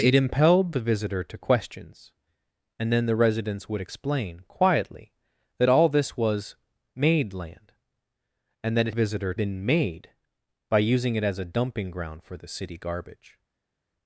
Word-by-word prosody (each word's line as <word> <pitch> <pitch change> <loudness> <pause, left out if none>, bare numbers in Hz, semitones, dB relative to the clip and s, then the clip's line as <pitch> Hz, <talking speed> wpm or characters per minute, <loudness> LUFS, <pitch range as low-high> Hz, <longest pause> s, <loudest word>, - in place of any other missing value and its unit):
It 125 +2 +6
impelled 155 +7 +5
the 135 - -1
visitor 105 -5 -2
to - - -14
questions - - -3 0.7
and 115 +1 -1
then 120 0 +3
the 115 -1 +1
residents 110 -3 0
would 105 -1 -3
explain, 100 -2 -5
quietly, - - +1 0.5
that 125 0 +5
all 160 +6 +7
this 145 -1 0
was 105 -4 -2 0.4
"made" 145 -7 +2
land, 90 +3 -12 0.9
and 115 +1 -1
that 115 0 +3
it 110 - -4
visitor 105 -4 -2
been 100 -3 -4
"made" 130 - 0 0.6
by 110 - +4
using 120 +2 +2
it 110 - -1
as 100 -2 -1
a 95 - -5
dumping 110 -1 -3
ground 80 -2 -9
for - - -12
the - - -18
city 85 - -8
garbage. 85 +1 -10
110 Hz, 155 wpm, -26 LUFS, 95-125 Hz, 0.9 s, all